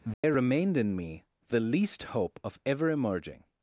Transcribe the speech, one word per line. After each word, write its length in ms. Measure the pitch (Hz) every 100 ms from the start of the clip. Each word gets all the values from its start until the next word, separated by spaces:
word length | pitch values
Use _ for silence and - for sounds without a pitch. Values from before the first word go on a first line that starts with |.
There 280 | 113 107 156
remained 460 | 139 123 139 190 156
in 180 | 107
me 280 | 95 82 80 _ _ _
the 100 | 117
least 440 | 113 151 208 -
hope 360 | - 120 92 -
of 180 | 104 -
ever 240 | 131 139 160
emerging. 540 | 151 113 92 78 73 _ _